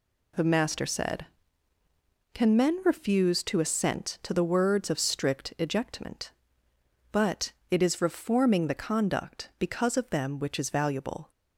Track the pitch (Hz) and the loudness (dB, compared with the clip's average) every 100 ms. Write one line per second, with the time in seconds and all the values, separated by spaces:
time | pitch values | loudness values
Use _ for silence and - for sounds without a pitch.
0 | _ _ _ - 165 165 156 - 139 - | _ _ _ 0 2 2 2 -2 -4 -2
1 | - - - _ _ _ _ _ _ _ | -4 -4 -10 _ _ _ _ _ _ _
2 | _ _ _ - 226 220 277 349 370 - | _ _ _ 0 4 6 4 4 2 0
3 | - 196 180 175 - 175 160 - 160 - | 0 2 4 2 0 0 0 0 -2 -2
4 | - - - 180 170 180 190 202 - 156 | -6 -10 -4 0 2 2 2 0 -2 -2
5 | - - 143 135 - - 160 208 247 - | -2 0 -2 -2 -8 -6 -2 -2 -4 -10
6 | - - - _ _ _ _ _ _ _ | -12 -12 -16 _ _ _ _ _ _ _
7 | _ 208 214 - - _ _ 175 180 - | _ 0 0 -2 -8 _ _ 2 2 2
8 | 170 - - 240 262 190 156 135 - 220 | -2 -2 -2 2 4 4 2 -4 -2 0
9 | 202 - - - - _ 180 - 240 254 | 0 -2 -4 -16 -20 _ -4 0 0 0
10 | 233 160 135 143 143 - 139 143 147 135 | -2 -2 -2 -4 -6 -4 -2 0 0 -2
11 | - - - _ _ | -6 -10 -14 _ _